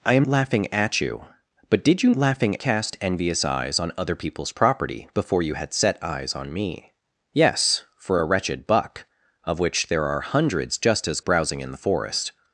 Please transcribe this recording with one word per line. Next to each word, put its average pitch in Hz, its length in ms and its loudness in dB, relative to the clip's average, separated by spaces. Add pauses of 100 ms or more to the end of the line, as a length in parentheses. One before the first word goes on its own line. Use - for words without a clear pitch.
I 117 100 4
am 135 140 6
laughing 135 460 0
at 104 280 0
you. 57 260 -4 (440)
But 98 140 4
did 180 180 4
you 247 140 6
laughing 135 460 0
cast 110 420 -2
envious 87 440 0
eyes 67 340 -2
on 85 180 -2
other 87 180 -2
people's - 360 -8
property 76 680 0
before 95 280 0
you 78 120 -2
had 73 200 -8
set - 280 0
eyes 69 320 -6
on 69 200 -10
me?" 87 400 -8 (400)
"Yes, - 500 2 (120)
for 92 240 -2
a 82 40 2
wretched 78 420 -2
buck, - 400 0 (380)
of 82 160 -2
which - 280 0
there 80 180 0
are 71 140 -2
hundreds 98 580 0
just 110 300 2
as 78 160 -4
browsing 80 360 0
in 65 120 -8
the 67 60 -12
forest - 540 -2 (220)